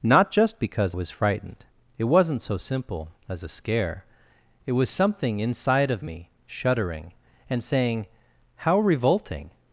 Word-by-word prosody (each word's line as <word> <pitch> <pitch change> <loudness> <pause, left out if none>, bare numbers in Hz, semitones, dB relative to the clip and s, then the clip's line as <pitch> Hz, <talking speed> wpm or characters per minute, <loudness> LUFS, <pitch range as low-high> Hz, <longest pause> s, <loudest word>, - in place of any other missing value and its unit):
Not 135 - +6
just 220 +1 +3
because 95 -6 -2
was 85 -1 -5
frightened, 105 -1 -3 0.3
it 115 - -2
wasn't 155 -1 +3
so 100 - -4
simple 95 -8 -4 0.2
as 90 -3 -8
a - - -9
scare. 95 -1 -2 0.6
It - - -3
was 125 +1 +3
something 185 - +2
inside 130 +4 +2
of 120 -6 -3
me 80 +1 -12 0.2
shuddering, 90 -10 -3 0.4
and 125 -2 -2
saying 115 -4 0 0.5
'how 185 +5 +2
revolting!' 175 - +1
120 Hz, 140 wpm, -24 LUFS, 95-140 Hz, 0.6 s, Not